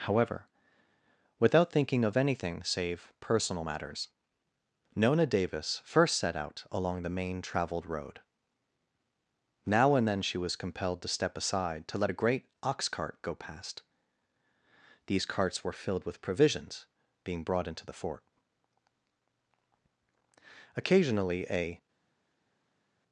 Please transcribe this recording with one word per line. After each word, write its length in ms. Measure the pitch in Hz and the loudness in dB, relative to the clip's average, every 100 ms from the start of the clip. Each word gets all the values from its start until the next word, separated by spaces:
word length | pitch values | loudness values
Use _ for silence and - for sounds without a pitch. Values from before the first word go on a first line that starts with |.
However, 460 | - 107 117 95 - _ _ _ _ _ _ _ _ _ | 2 2 2 -2 -12 _ _ _ _ _ _ _ _ _
without 320 | 117 156 170 | 6 6 6
thinking 320 | 156 135 127 | 2 2 2
of 140 | 110 113 | 4 4
anything 460 | 139 127 90 87 | 2 0 -4 -4
save 500 | 90 - 87 87 - _ | -4 -2 -2 -4 -10 _
personal 440 | - 113 - 90 | 0 2 2 -4
matters, 460 | 82 78 73 73 - _ _ _ _ _ _ _ _ 101 | -4 -6 -8 -10 -12 _ _ _ _ _ _ _ _ 2
Nona 300 | 113 156 151 | 4 4 2
Davis 560 | 104 90 80 - - | 2 0 -4 -6 -8
first 320 | - 160 165 - | 2 4 4 2
set 220 | 87 80 | -2 -2
out 260 | 73 - - | -6 -10 -6
along 300 | 95 92 90 | -2 -2 -2
the 140 | 87 92 | -4 -4
main 260 | 92 92 | -4 -6
traveled 440 | 90 92 85 85 82 | -4 -2 -2 -4 -6
road. 340 | 78 69 - _ _ _ _ _ _ _ _ _ _ _ _ _ _ - | -8 -8 -18 _ _ _ _ _ _ _ _ _ _ _ _ _ _ 0
Now 300 | 107 135 139 | 4 6 6
and 120 | 110 | 4
then 140 | 98 | 0
she 160 | - 92 | -2 -2
was 180 | 87 - | -4 -4
compelled 460 | 92 - 92 90 | -8 -4 -4 -4
to 60 | - | -6
step 280 | - 92 - | -2 -4 -2
aside 500 | - 98 90 78 - | -2 -2 -2 -6 -8
to 100 | 104 | -2
let 140 | 101 | -2
a 100 | 90 | 0
great 260 | 113 131 _ _ | 0 0 _ _
ox 260 | 131 139 - | -6 -4 -6
cart 300 | - 78 - | -4 -6 -6
go 100 | - | -8
past; 480 | 80 - 80 - - _ _ _ _ _ _ _ _ _ _ - - - | -8 -12 -14 -14 -14 _ _ _ _ _ _ _ _ _ _ -20 -20 -2
these 180 | 98 - | 0 0
carts 380 | - 92 - | 0 0 0
were 80 | 92 | -6
filled 340 | - - 92 87 | -6 -4 -4 -4
with 160 | - | -8
provisions 640 | - 92 147 117 73 - - _ _ _ | -6 4 4 4 -8 -16 -18 _ _ _
being 180 | - 87 | -6 -6
brought 240 | 80 92 85 | -2 -2 -2
into 180 | 80 | -8
the 80 | - | -14
fort. 300 | - 87 73 _ _ _ _ _ _ _ _ _ _ _ _ _ _ _ _ _ _ _ _ _ _ - - - - | -8 -8 -8 _ _ _ _ _ _ _ _ _ _ _ _ _ _ _ _ _ _ _ _ _ _ -20 -20 -10 -6
Occasionally 720 | - 190 151 104 92 90 - | 4 6 6 2 0 -2 -2
a 320 | 95 85 87 _ _ _ _ _ _ _ _ _ _ _ _ _ | -2 -2 -6 _ _ _ _ _ _ _ _ _ _ _ _ _